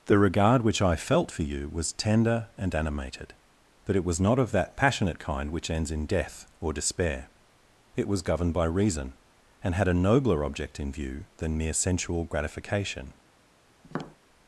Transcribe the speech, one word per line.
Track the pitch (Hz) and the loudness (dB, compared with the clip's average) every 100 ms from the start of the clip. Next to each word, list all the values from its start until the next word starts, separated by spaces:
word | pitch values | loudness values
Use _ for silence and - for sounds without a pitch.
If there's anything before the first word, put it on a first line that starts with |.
The | - 104 | 6 6
regard | 101 101 101 127 | 6 6 6 6
which | 110 - | 4 4
I | 95 | 2
felt | 82 - 147 - | 2 2 0 2
for | - | -4
you | 73 69 73 | -4 -4 -6
was | 80 82 | -4 -6
tender | - 107 110 113 117 110 - | -4 0 2 2 0 -4 -6
and | 92 | -2
animated, | 80 78 73 65 - - - _ _ _ _ | -2 -2 -4 -8 -12 -16 -18 _ _ _ _
but | - | -2
it | 98 | 0
was | 87 82 | 0 2
not | 95 127 | 2 2
of | 120 | 2
that | 95 - | 0 -2
passionate | - 135 - 95 76 | 0 0 2 -2 -2
kind | - 69 73 | -6 -4 -4
which | 82 - | -6 -4
ends | 80 80 | -2 -2
in | 78 76 | -4 0
death | 90 73 - - _ | -2 -2 -10 -20 _
or | 82 | -6
despair. | 76 - - 87 65 69 _ _ _ _ _ _ | -2 -4 -2 -2 -4 -10 _ _ _ _ _ _
It | - 113 | -4 -2
was | 98 | -2
governed | 87 80 87 | 0 0 0
by | 85 | 0
reason, | 82 87 107 78 65 - _ _ _ _ | 0 2 0 0 -8 -12 _ _ _ _
and | 101 | -2
had | 87 90 | 2 2
a | |
nobler | 87 92 127 120 80 | 4 4 4 4 0
object | 73 69 73 - | 0 -4 -8 -6
in | 71 | -8
view | 67 67 67 - - | -6 -8 -8 -12 -8
than | 80 78 | -4 -2
mere | 80 | -2
sensual | 78 95 90 - 85 | 0 0 0 -2 -4
gratification. | 80 78 73 - - 104 98 - 69 - _ _ _ _ _ _ - - - - _ _ | -2 -4 -4 -8 -4 -4 -4 -8 -12 -18 _ _ _ _ _ _ -10 -8 -8 -18 _ _